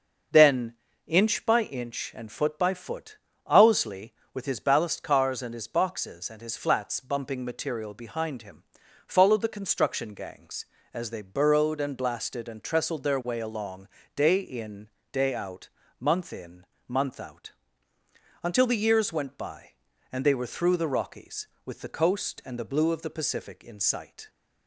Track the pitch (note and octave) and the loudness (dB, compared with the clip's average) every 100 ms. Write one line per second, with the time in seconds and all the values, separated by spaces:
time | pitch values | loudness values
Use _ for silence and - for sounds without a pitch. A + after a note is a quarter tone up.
0 | _ _ _ D3+ D3+ B2+ A#2 _ _ _ | _ _ _ 8 8 6 -4 _ _ _
1 | - E3 G#3+ - - A#3 G#3 C3 A#2+ - | 0 2 2 0 2 2 0 -6 -8 -8
2 | - A#2+ A2+ - D3+ - F3+ F#3 - F#2+ | -10 -10 -12 -2 -2 0 -2 -2 -8 -8
3 | - - _ _ - D#3 A3+ G#3 A2 F#2+ | -10 -20 _ _ 4 8 8 6 -2 -8
4 | A2 _ _ C3 C3+ A#2+ - C#3+ E3+ - | -12 _ _ -6 -4 -2 4 4 2 -4
5 | - C#3 C3+ B2+ A#2+ A#2 - E3 F#3 - | 2 2 2 -2 -6 -8 -2 0 0 -2
6 | G#2+ F2 - A2 A#2 - E3 B2 G#2 - | -10 -10 -12 -10 -10 -4 0 0 0 -10
7 | B2+ C#3+ C3+ C3 B2 A#2+ C#3 A#2+ G#2+ G#2 | -4 -4 -2 -4 -6 -6 -6 -4 -6 -10
8 | A2+ D#3+ D#3+ B2+ G#2+ D#2 _ _ _ _ | -10 -6 -4 -6 -12 -18 _ _ _ _
9 | _ - G3 G#3+ A3 G#3 G3 - D3 - | _ 6 6 6 2 -4 -4 0 0 0
10 | A2 G2+ F#2 D#2+ F2 - - _ _ A#2 | -8 -8 -12 -12 -14 -14 -14 _ _ -8
11 | A2+ A2 F#2+ B2+ D3 D3+ D#3 D3 D3 B2 | -6 -6 -6 2 4 4 2 0 -4 -2
12 | B2 A#2 - B2 A2+ A2 - D#3+ - D#3 | -4 -2 -6 -6 -8 -10 -2 -2 0 -2
13 | C#3+ C3+ B2 A#2 A2 A2 G2+ F#2 F#2+ - | 0 -2 -2 -4 -4 -4 -6 -10 -16 -20
14 | _ - D3+ F#3+ - B2 G#2+ G2+ G#2+ _ | _ 2 4 4 -2 -8 -8 -10 -14 _
15 | _ C3 C3+ A#2+ G2 F#2 - _ _ _ | _ -2 -2 -2 -6 -10 -18 _ _ _
16 | B2+ F3+ - G#2 E2+ F2 - _ - B2+ | 0 0 -2 -12 -12 -16 -20 _ -4 -2
17 | C#3 - E2 D2+ - _ _ _ _ _ | -2 -4 -14 -14 -20 _ _ _ _ _
18 | _ _ _ _ F3 G#3 B3 A3+ A3 A3 | _ _ _ _ -2 0 2 2 2 2
19 | G#3 D#3+ C#3 - F#2 D2+ - _ _ _ | 2 -4 -6 -8 -10 -10 -18 _ _ _
20 | _ C3 C3 C3 B2 - F3 F3 D#3+ B2+ | _ 0 2 2 -4 -2 0 2 0 0
21 | G2 - - - - _ - A#2 A2+ - | -2 -10 -14 -14 -14 _ -12 -10 -10 2
22 | E3+ G3 - - - A#2+ G#2+ C#3 D#3+ D#3+ | 2 2 -6 -10 -10 -8 -2 0 2 0
23 | D#3+ - D3 A#2 - F#2 A#2 G#2 - F#2+ | -4 -6 -4 -6 -8 -16 -16 -4 -4 -4
24 | D#2+ - - _ _ _ | -8 -18 -20 _ _ _